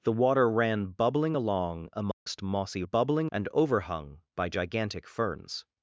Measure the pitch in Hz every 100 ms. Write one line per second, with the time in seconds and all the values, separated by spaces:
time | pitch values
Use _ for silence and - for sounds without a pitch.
0 | - 110 127 135 120 110 113 107 98 92
1 | 120 143 156 151 110 95 87 82 82 104
2 | 101 - - - 98 98 95 95 87 117
3 | 127 151 160 104 95 143 156 110 90 82
4 | 71 71 _ - 87 92 87 113 107 92
5 | - - 110 73 50 - - _